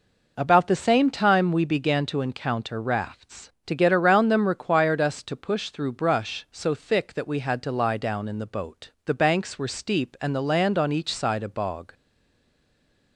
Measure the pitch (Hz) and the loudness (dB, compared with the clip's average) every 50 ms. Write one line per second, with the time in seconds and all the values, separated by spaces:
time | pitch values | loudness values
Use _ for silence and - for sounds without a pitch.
0 | _ _ _ _ _ _ _ - 139 147 175 170 - - 185 - - 233 233 254 | _ _ _ _ _ _ _ -6 2 6 6 6 6 4 -2 0 2 2 4 4
1 | 285 269 - - 214 208 190 185 185 180 165 165 165 147 156 143 131 151 147 143 | 4 2 2 2 4 4 4 4 4 2 2 0 0 0 -2 0 0 0 0 0
2 | 143 - - 143 131 127 127 - - 143 120 113 110 - 120 113 110 127 123 110 | 0 0 -2 -2 -2 -2 -6 -4 -4 -2 -2 -2 -4 -6 -8 -6 -2 0 0 -2
3 | 90 - - _ - _ - - - - _ _ _ - 165 139 175 175 185 180 | -2 -4 -12 _ -20 _ -20 -20 -20 -20 _ _ _ -8 0 2 4 4 4 4
4 | 170 180 190 208 226 220 220 214 208 190 170 _ - - 165 160 160 160 160 147 | 6 6 6 6 6 4 2 2 2 0 -2 _ -2 0 2 2 4 2 2 2
5 | 151 147 - - - - 139 - - - 208 208 - - - - 143 135 120 - | 0 0 -2 -6 -10 -12 -12 -10 -4 -4 -4 -4 -4 -10 -8 -6 -6 -6 -4 -2
6 | 160 165 156 113 104 - - - - _ _ - - 165 147 - - - 226 196 | 0 0 0 0 -2 -6 -10 -12 -14 _ _ -4 -2 -2 -2 -2 -2 -2 -2 -2
7 | - - - 151 135 147 151 143 127 135 123 123 - 143 127 123 117 113 113 107 | -2 -4 -8 -8 -6 -4 -4 -4 -2 -2 -4 -2 -4 -6 -2 0 0 0 0 -2
8 | 107 113 107 104 104 107 104 107 110 104 - 107 87 80 - _ - - _ _ | -4 -4 -4 -4 -6 -6 -6 -8 -8 -6 -6 -6 -6 -6 -12 _ -20 -20 _ _
9 | _ - 139 - 160 156 165 185 185 - - - 139 127 - - - - 208 160 | _ -6 0 2 2 2 2 0 -2 -6 -8 -8 -8 -8 -8 -8 -6 -2 -2 -2
10 | 127 - - - - 143 139 131 135 143 151 170 185 202 202 180 151 147 147 156 | -2 -4 -8 -8 -6 -4 -2 -2 -2 0 0 2 2 0 0 0 0 0 -2 -4
11 | 165 - - - - 117 110 110 110 104 - 110 104 95 85 82 87 - _ _ | -4 -6 -8 -4 -2 -2 -2 -2 -6 -8 -6 -4 -4 -4 -6 -8 -12 -18 _ _
12 | _ _ _ _ _ _ _ _ _ _ _ _ _ _ _ _ _ _ _ _ | _ _ _ _ _ _ _ _ _ _ _ _ _ _ _ _ _ _ _ _
13 | _ _ _ | _ _ _